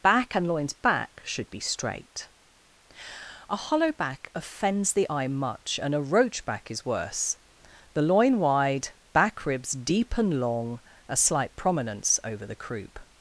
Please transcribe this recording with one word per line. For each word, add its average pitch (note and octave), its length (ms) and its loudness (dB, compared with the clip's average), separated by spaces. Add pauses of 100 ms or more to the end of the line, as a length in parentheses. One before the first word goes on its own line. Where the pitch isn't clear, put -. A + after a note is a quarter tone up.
BACK A3+ 320 4
AND F3+ 120 2
LOINS D#3 260 0
Back - 520 -2
should - 260 -8
be - 80 -12
straight. - 680 -8 (1200)
A G3+ 80 -2
hollow D#4 340 2
back C#3 420 -6
offends G3 600 -2
the G3+ 160 2
eye C#3+ 180 0
much, C3+ 540 -4
and C#3+ 140 0
a D3 60 2
roach G3+ 440 2
back G#2+ 240 -6
is A2+ 160 -8
worse. - 520 -2 (560)
The D3+ 100 2
loin A3 360 6
wide, C#3 500 2 (240)
back G3+ 320 2
ribs C3 260 -2
deep D3+ 460 0
and F#3+ 220 2
long, A#2 420 -2 (280)
a C3 80 -2
slight - 380 2
prominence B2 680 0
over G#2+ 220 -6
the G#2+ 100 -8
croup. - 440 -10 (220)